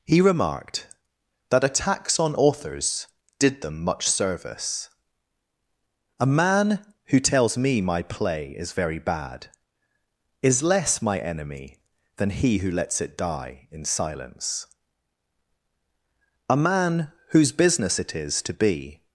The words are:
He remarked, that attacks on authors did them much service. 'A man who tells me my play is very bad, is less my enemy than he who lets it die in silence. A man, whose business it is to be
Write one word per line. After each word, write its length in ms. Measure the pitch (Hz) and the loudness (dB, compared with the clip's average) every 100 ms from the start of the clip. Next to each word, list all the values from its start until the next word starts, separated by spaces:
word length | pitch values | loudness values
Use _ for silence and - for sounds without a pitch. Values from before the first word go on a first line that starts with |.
He 160 | - 165 | 4 6
remarked, 640 | 190 170 87 69 - - - - _ _ _ _ _ | 6 4 0 -4 -8 -12 -12 -20 _ _ _ _ _
that 140 | 127 | 2
attacks 560 | 139 - - 196 - - | 2 0 -2 -4 -2 0
on 160 | 160 | 0
authors 760 | 143 143 - - 69 - - - _ _ _ | 4 2 2 -10 -6 -6 -6 -12 _ _ _
did 220 | 139 135 | 2 2
them 220 | 76 78 | -8 -4
much 260 | 87 - - | -2 -2 -2
service. 840 | - 98 87 58 55 - - - _ _ _ _ _ _ _ _ _ _ _ _ _ | -2 -2 -4 -10 -10 -8 -8 -12 _ _ _ _ _ _ _ _ _ _ _ _ _
'A 60 | 127 | 2
man 680 | 147 180 196 208 208 - _ - | 4 4 2 2 -2 -6 _ 0
who 140 | 135 | 2
tells 380 | - 139 117 123 | 4 2 2 2
me 240 | 135 120 | 0 2
my 200 | 92 87 | 2 -2
play 520 | 85 - 101 78 71 - | -4 -4 -2 -2 -6 -10
is 160 | 87 | -8
very 260 | - 85 80 | -4 -4 -2
bad, 480 | 90 80 67 62 - _ _ _ _ _ _ _ _ _ | -4 -4 -6 -14 -18 _ _ _ _ _ _ _ _ _
is 200 | 135 127 | 2 2
less 400 | 160 190 147 - | 2 0 0 -2
my 180 | 110 98 | -2 -2
enemy 580 | 76 80 73 69 67 _ _ _ _ - | -4 -6 -8 -12 -14 _ _ _ _ -4
than 140 | 101 | -2
he 280 | 87 135 101 | 2 2 2
who 120 | 92 | 0
lets 280 | 90 - - | -2 -4 -4
it 180 | 73 - | -6 -6
die 500 | 90 73 64 65 _ | -6 -6 -10 -16 _
in 140 | 78 76 | -12 -6
silence. 800 | - 80 73 62 - - - - _ _ _ _ _ _ _ _ _ _ _ _ _ _ _ _ _ - | -4 -4 -6 -14 -12 -10 -10 -12 _ _ _ _ _ _ _ _ _ _ _ _ _ _ _ _ _ 0
A 80 | 131 | 2
man, 540 | 165 190 180 170 156 _ _ | 2 2 0 -2 -4 _ _
whose 200 | 160 143 | 4 4
business 480 | - 175 - 95 - | 4 2 4 0 -2
it 160 | 87 | -4
is 260 | 80 73 - | -6 -4 -6
to 140 | - | -6
be 480 | 85 107 78 69 73 _ | 0 2 2 -6 -16 _